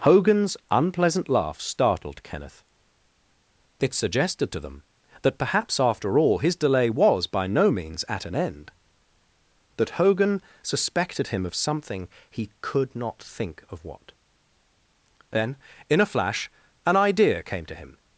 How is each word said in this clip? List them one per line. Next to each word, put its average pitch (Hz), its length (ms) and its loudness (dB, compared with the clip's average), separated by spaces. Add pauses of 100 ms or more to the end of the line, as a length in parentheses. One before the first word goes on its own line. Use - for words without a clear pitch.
Hogan's 202 560 4 (140)
unpleasant 175 580 2
laugh 87 320 0
startled - 600 -2
Kenneth. 71 400 -14 (1160)
It 131 140 -2
suggested 120 580 -2
to 85 80 -8
them 69 220 -12 (400)
that 135 160 0
perhaps, 190 420 -2
after 113 380 2
all, 123 220 4
his 165 160 0
delay 131 340 2
was 117 380 2
by 95 180 -2
no 139 240 2
means 85 400 -4
at 101 160 -6
an 85 80 -8
end; 95 380 -6 (1040)
that 117 140 -2
Hogan 196 500 2 (220)
suspected - 680 -4
him 95 160 -2
of 87 100 -8
something 113 520 -6 (220)
he 110 220 -8 (100)
could - 340 -2
not 120 260 -8
think - 480 -10
of 82 140 -14
what. - 300 -16 (1160)
Then 113 260 -2 (320)
in 160 120 4
a 208 40 4
flash 101 440 -4 (380)
an 185 100 4
idea 190 460 2
came 85 240 -8
to 80 80 -12
him. 76 240 -20 (180)